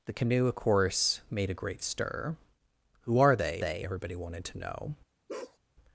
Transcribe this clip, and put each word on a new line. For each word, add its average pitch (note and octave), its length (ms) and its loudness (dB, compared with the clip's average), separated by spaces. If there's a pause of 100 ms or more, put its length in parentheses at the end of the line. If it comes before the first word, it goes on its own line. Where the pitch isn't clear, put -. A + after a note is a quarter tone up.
The A2 60 -8
canoe, B2 340 2
of A#2+ 80 0
course, - 720 2
made G2+ 220 0
a F2+ 80 -6
great G2 240 -6
stir. - 520 -4 (640)
"Who A#2 180 2
are C#3 160 8
they F2 260 0
they?" F2 240 -2
everybody F2 320 -6
wanted F2 320 -8
to - 120 -10
know. - 380 -6 (1000)